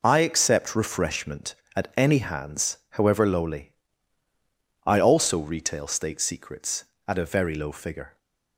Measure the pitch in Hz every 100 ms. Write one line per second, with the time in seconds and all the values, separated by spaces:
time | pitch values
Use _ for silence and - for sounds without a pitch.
0 | 113 151 165 - - 110 - 110 107 -
1 | 80 - - 73 - - _ - - -
2 | 135 147 90 76 71 76 - - _ -
3 | 104 101 104 92 82 76 71 _ _ _
4 | _ _ _ _ _ _ _ _ - 104
5 | 95 160 - 87 76 82 - 78 71 -
6 | 80 78 - - - 65 - - - _
7 | - 92 82 101 87 78 76 - 85 73
8 | 67 _ _ _ _